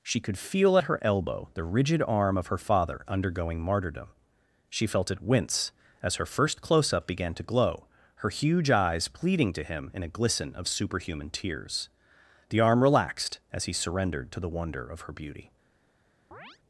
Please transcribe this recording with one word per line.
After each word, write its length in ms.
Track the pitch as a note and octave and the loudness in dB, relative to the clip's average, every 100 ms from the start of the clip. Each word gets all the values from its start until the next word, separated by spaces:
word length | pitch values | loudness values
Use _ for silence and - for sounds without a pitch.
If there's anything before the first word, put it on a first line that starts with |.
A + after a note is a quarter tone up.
She 160 | - A#2+ | -2 -4
could 180 | - F#2+ | -2 -6
feel 400 | - F#3+ F#3+ | -2 4 6
at 80 | F#3 | 6
her 160 | D3 D#3 | 4 0
elbow 460 | A2 G2+ D#2+ G1+ - | 2 2 0 -6 -8
the 100 | - | -6
rigid 380 | E2 G#2+ C#3 E3 | 0 2 4 2
arm 340 | - G#2+ G2 F#2+ | 2 2 4 2
of 100 | - | 0
her 100 | F#2 | -4
father 440 | - G2+ E2+ C2 - | 2 2 2 -4 -4
undergoing 520 | G2 F#2+ F2 E2+ E2 | -2 0 -2 -4 -2
martyrdom. 480 | E2+ G2+ F#2 B1 A#1 _ _ _ _ _ _ | 0 0 -2 -8 -14 _ _ _ _ _ _
She 180 | - G#2+ | -4 0
felt 240 | G#2 F2+ | 0 0
it 120 | F#2 | -4
wince 500 | F#2 B2+ E2 - - _ _ _ | 2 2 2 -4 -4 _ _ _
as 140 | F#2 - | -6 -4
her 100 | F2 | -4
first 340 | - D3+ - | 0 0 0
close 320 | - D#3+ C#3+ | 2 2 4
up 140 | F2 - | -2 -2
began 280 | F2+ F2 | -4 -4
to 80 | E2 | -6
glow, 440 | - A#2+ G#2 D#2 _ _ _ _ | -2 2 2 0 _ _ _ _
her 120 | G#2 | -6
huge 420 | - D3 F3 C#3+ | 0 2 2 4
eyes 380 | A2 F2+ E2+ - | 4 4 0 -4
pleading 440 | - F3 F#3 A2 | -4 -2 2 2
to 80 | E2 | 0
him 280 | D2+ D#2+ C2+ | -6 -6 -6
in 100 | F#2+ | -8
a 60 | E2+ | -8
glisten 460 | G2+ A2+ - D2 | -2 0 0 -4
of 140 | - F2+ | -6 -6
superhuman 600 | - G#2 F#2 - D#2 D2+ | -4 -2 -4 -4 -6 -8
tears. 580 | - F#2+ C#2+ G1+ - - _ _ _ _ _ _ | -6 -6 -6 -6 -8 -8 _ _ _ _ _ _
The 100 | A2 | 4
arm 220 | A2+ A#2+ | 6 8
relaxed 580 | C#3 C#3+ F2 - - - _ | 8 6 2 -4 -8 -8 _
as 120 | - | -6
he 80 | - | -4
surrendered 580 | F2+ - F2+ F#2 D#2 B1 | -4 -2 0 0 -2 -6
to 80 | - | -6
the 80 | F2 | -4
wonder 380 | E2 E2 C2+ B1 | -4 -4 -6 -8
of 160 | E2+ | -12
her 100 | - | -12
beauty. 380 | D#2 D2+ D2 - _ _ _ _ _ _ _ _ A4 B4+ - | -12 -12 -12 -18 _ _ _ _ _ _ _ _ -20 -20 -20